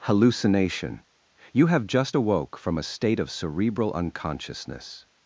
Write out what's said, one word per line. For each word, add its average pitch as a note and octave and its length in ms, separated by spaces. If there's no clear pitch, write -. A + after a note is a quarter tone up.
Hallucination. G2 960
You C#3+ 140
have D#3+ 200
just B2+ 300
awoke G#2 420
from E2+ 220
a D#2 60
state - 360
of F2+ 120
cerebral G2+ 640
unconsciousness. - 1120